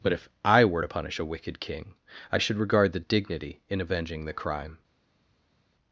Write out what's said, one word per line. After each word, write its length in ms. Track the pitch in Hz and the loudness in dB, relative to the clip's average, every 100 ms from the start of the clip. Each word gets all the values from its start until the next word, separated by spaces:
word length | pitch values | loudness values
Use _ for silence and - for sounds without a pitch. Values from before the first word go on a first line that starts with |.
But 100 | 98 | 0
if 160 | 87 - _ | -2 -6 _
I 220 | 101 117 | 6 8
were 180 | 113 85 | 6 4
to 80 | 85 | -2
punish 340 | 87 76 - | -6 -6 -6
a 60 | 80 | -6
wicked 340 | 82 - - | -6 -8 -10
king, 340 | - 78 80 - _ - - | -10 -10 -12 -20 _ -20 -2
I 60 | 101 | -2
should 200 | - 107 | 0 0
regard 340 | 104 107 98 | 4 4 4
the 80 | 85 | 0
dignity 640 | - 107 98 80 73 - _ | 0 0 0 -8 -8 -12 _
in 100 | 98 | -4
avenging 460 | 87 90 80 80 76 | -2 -2 -2 -6 -8
the 80 | |
crime. 440 | - 85 76 73 78 _ _ _ _ _ _ _ _ _ _ _ | -6 -4 -4 -8 -16 _ _ _ _ _ _ _ _ _ _ _